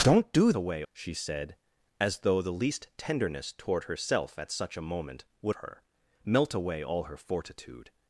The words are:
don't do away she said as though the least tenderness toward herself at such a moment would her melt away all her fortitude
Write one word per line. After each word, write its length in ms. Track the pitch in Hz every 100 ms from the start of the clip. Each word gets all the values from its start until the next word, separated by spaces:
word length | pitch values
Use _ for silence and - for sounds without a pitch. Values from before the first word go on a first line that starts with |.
don't 300 | 127 196 226
do 180 | 147 226
away 280 | 123 87 80 76
she 220 | - -
said 420 | 82 - 73 76 - _ _ _ _
as 180 | 101 -
though 220 | 101 95
the 100 | 90
least 380 | 87 127 - - -
tenderness 560 | - 151 95 71 -
toward 320 | - - 87
herself 520 | - 82 - 120 69 -
at 140 | 76
such 240 | - 95
a 60 | -
moment 420 | 80 87 73 64 _ _
would 140 | 104
her 280 | - - - _ _ _ _
melt 300 | 104 123 147
away 280 | 104 90 80
all 220 | 69 87
her 140 | 82 73
fortitude 720 | - 90 - - - - - _